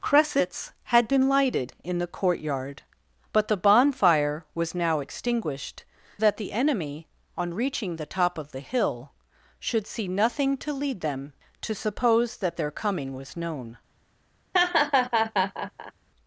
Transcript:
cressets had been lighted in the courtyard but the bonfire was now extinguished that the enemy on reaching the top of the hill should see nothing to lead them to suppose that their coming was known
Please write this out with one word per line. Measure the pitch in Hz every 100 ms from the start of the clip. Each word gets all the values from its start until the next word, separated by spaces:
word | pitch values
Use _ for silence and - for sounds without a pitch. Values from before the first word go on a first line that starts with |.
cressets | - 285 302 - 180 - - _
had | - 240 226
been | 269 269
lighted | 269 269 160 127 -
in | 170 175
the | 175
courtyard | - 185 175 151 135 135 139 _ _ _ _ _
but | 214 214
the | 196
bonfire | 202 214 285 262 185 156 147 151 -
was | 170 165
now | 175 170 156
extinguished | 135 - 240 240 170 147 - - - _ - -
that | 214 208
the | 214
enemy | 208 285 233 147 147 - _ _ -
on | 175
reaching | 175 254 - 190 165
the | 151
top | 190 175 -
of | 143
the | 135
hill | 143 254 180 123 135 _ _ _ _ _
should | - 226 196
see | - 190
nothing | 185 226 - 269 269
to | -
lead | 277 285 202
them | 156 135 139 _ _ _
to | -
suppose | 214 220 202 240 226 240 -
that | 180
their | - 151
coming | - 214 156 135
was | 131 135
known | 170 170 151 117 117 _ _ _ _ _ _ _ 349 359 330 294 269 240 226 220 196 196 - 196 - - _ _ _